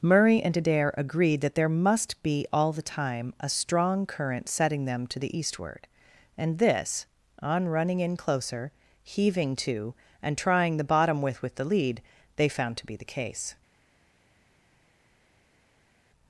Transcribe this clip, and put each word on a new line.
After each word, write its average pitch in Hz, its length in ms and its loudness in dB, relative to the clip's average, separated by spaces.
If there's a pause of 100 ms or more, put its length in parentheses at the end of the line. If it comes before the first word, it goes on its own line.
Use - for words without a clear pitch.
Murray 214 380 6
and 170 160 0
Adair 156 400 2
agreed 151 440 2
that 143 120 0
there 160 160 2
must 185 540 0
be 147 280 0
all 156 200 2
the 156 100 -6
time 123 580 -6
a 143 80 -6
strong 185 600 0
current 131 420 -4
setting 151 380 0
them 123 220 -2
to - 120 -8
the - 180 -4
eastward, - 500 -8 (500)
and 160 200 -2
this, 175 460 0 (380)
on 170 260 0
running 170 320 0
in 175 160 0
closer, 135 560 -4 (300)
heaving 180 540 0
to, 117 400 -4 (260)
and 147 160 -2
trying 175 380 2
the 151 80 0
bottom 156 360 2
with 135 220 -2
with 127 140 -6
the 135 80 -4
lead, 143 360 0 (360)
they 147 120 2
found 117 280 -4
to - 100 -12
be 110 80 -12
the - 100 -12
case. - 520 -10 (2750)